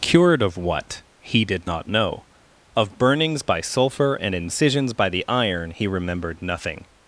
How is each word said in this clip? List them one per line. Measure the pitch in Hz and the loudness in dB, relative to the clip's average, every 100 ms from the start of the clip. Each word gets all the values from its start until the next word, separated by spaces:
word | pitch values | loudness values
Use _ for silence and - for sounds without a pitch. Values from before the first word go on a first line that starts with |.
Cured | - 170 175 156 | 6 6 6 4
of | 101 87 | 0 0
what? | 87 76 - - - _ | -2 -4 -6 -16 -16 _
He | - 117 | 0 0
did | 104 92 | 2 -2
not | 90 82 - | -2 -6 -2
know. | 107 98 - - _ _ _ _ | 0 0 -4 -14 _ _ _ _
Of | 117 104 - | -2 -2 2
burnings | 127 147 160 151 | 2 2 0 -2
by | - 85 | -2 -2
sulphur | - - 131 - 139 | -2 0 0 2 0
and | - 104 | 0 -2
incisions | 90 85 - 151 139 131 | -4 -4 0 2 2 -2
by | 113 98 | 0 0
the | 92 - | 0 0
iron | 123 110 90 82 | 0 0 -2 -6
he | - 101 | -4 -2
remembered | 95 90 87 85 78 | -2 -2 -4 -6 -6
nothing. | 90 87 85 80 - _ | -6 -6 -6 -10 -18 _